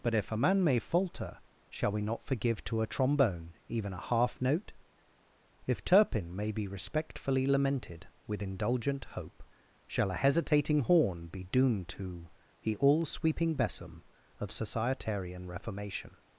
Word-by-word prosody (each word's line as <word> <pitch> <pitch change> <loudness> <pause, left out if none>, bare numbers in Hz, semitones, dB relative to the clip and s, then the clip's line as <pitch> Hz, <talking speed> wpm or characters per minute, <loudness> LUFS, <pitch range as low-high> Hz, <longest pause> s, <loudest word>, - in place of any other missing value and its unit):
But 120 -2 0
if 105 -1 -1
a 110 - -1
man 190 - +3
may 135 -8 +4
falter, 175 - -2 0.3
shall - - -1
we 105 +1 -2
not 110 +3 -3
forgive 120 -4 -1
to 110 -1 -1
a 110 - 0
trombone 115 - +1
even 105 -4 -3
a 90 - -7
half 120 +1 0
note? 145 +10 0 0.9
If - - -1
Turpin 110 - +4
may 105 +2 -2
be 105 -1 -4
respectfully 130 - 0
lamented 135 - 0 0.2
with 105 -1 -5
indulgent 120 +8 -1
hope, - - -11 0.4
shall 95 - 0
a - - -3
hesitating 150 - +4
horn 100 - +3
be 95 +2 -9
doomed 110 -2 +2
to 90 -3 -5 0.3
"the 110 -1 -1
all 145 +7 +4
sweeping 160 +1 +1
besom - - -1 0.3
of 105 - -5
societarian 105 -5 -1
reformation?" 95 +3 -7
115 Hz, 145 wpm, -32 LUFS, 100-140 Hz, 0.9 s, may